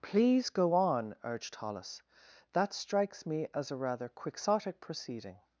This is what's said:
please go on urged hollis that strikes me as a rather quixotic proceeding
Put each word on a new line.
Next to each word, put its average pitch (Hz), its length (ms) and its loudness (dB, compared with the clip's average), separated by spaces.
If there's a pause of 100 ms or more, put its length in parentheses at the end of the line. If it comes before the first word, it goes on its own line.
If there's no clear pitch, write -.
please 247 480 4
go 175 240 4
on 143 500 4
urged 117 320 -6
hollis 104 460 -8 (520)
that 196 200 2
strikes - 520 -2
me 156 280 -2
as 143 180 -4
a 143 40 -4
rather 123 340 -2
quixotic - 720 -2
proceeding 107 640 -10 (180)